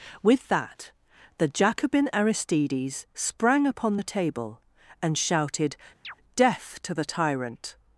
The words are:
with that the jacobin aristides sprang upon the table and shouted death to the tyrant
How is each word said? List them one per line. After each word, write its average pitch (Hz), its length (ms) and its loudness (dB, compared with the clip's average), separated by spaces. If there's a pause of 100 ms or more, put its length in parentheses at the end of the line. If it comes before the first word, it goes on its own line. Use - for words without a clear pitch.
(240)
with 240 240 6
that - 440 -4 (460)
the 160 100 2
jacobin 285 640 2
aristides 147 1000 0
sprang 277 540 0
upon 220 300 -2
the 196 80 -4
table 120 580 -4 (400)
and 160 160 0
shouted 151 580 -2 (640)
death - 460 2
to 175 100 -8
the 156 120 -2
tyrant 135 720 -4 (220)